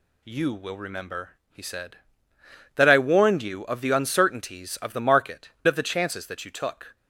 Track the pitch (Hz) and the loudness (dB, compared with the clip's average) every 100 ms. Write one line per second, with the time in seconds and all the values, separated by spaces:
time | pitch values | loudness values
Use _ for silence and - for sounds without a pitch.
0 | _ _ 117 120 156 101 95 98 98 95 | _ _ -12 -4 -4 -4 -10 -10 -8 -10
1 | 92 90 90 _ _ - - 90 87 - | -8 -10 -10 _ _ -16 -12 -12 -12 -18
2 | _ _ _ _ _ - _ - 147 139 | _ _ _ _ _ -20 _ 4 6 6
3 | 131 180 214 180 104 95 104 123 131 135 | 6 4 6 2 -2 -8 -8 -4 0 0
4 | 135 - 180 123 - 90 90 - 113 120 | 0 2 0 0 -14 -14 -14 -10 -8 -2
5 | 120 135 - 80 - _ 165 147 - 175 | 4 4 2 -16 -18 _ 0 0 -4 -4
6 | 175 - - - 101 - 131 - - _ | -4 -6 -10 -12 -12 -8 -8 -10 -20 _